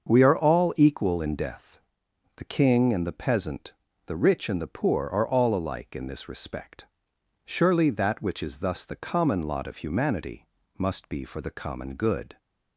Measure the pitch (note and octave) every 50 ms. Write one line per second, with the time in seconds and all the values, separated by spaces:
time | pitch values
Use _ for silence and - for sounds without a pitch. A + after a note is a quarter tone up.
0 | _ - A2+ B2+ C3 C3+ D#3+ - D#3+ D3 E3 F3 F3+ E3+ - - D3 D3+ D3 -
1 | A2 F#2 F2 E2+ D#2 D2+ D2+ C#2+ D#2 C2 A#1+ - _ _ - _ _ _ _ _
2 | _ _ _ _ _ _ _ - - _ - - C#3+ C3 B2 A#2+ B2 B2 A2 F2+
3 | E2+ E2+ - - - C3+ B2 G#2 D#2+ D#2+ C#2 B1 _ - _ _ _ _ _ _
4 | _ - D#2+ E2+ A2+ F#3 F#3+ - - - G2+ E2+ E2 - _ - - F#3+ C3+ D2
5 | C#2 C#2+ - G2+ A2+ A#2 C3 B2+ B2 A#2 G#2+ F#2 E2 D2+ B1+ A#1+ B1 _ - B1+
6 | C2 C2 C#2 - - - - - - - - - - _ - - - _ _ _
7 | _ _ _ _ _ _ _ _ _ - - - E3+ F#3 F3+ E3+ E3 D3 G#2+ G2
8 | G2 G2+ A2 - - G2 E2+ - E2+ D2+ C2+ C#2+ F2 F#2 F2 - - - - _
9 | - - - F3 E3+ D3 G#2 F#2 D#2 D2+ D2 C#2 C2 C2 - - - D2+ D#2 A2
10 | C#3 D3+ A2+ D#2+ C#2+ C#2 A1+ - _ _ _ _ _ _ _ - F#2+ F#2+ F#2 -
11 | _ _ E2 C#2+ C2 - - D#2+ D2 - _ - - E2 C2+ B1+ B1+ C2+ C2+ -
12 | G#2+ A2+ F#2 B1+ A1+ - - _ _ _ _ _ _ _ _